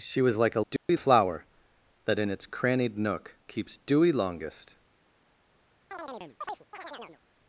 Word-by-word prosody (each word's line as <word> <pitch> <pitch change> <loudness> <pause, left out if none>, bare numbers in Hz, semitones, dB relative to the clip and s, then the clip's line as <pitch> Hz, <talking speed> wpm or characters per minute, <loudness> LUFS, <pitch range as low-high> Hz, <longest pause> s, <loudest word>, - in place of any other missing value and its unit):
She 130 - 0
was 125 -3 +4
like 115 0 +2
a 110 - +2
dewy 170 +10 0
flower 125 - +4 0.6
that 105 -1 +1
in 105 -1 0
its 95 - -6
crannied 125 -3 0
nook 105 -4 -4
keeps - - -8
dewy 160 +5 +4
longest. - - -5
115 Hz, 110 wpm, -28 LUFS, 105-130 Hz, 0.6 s, was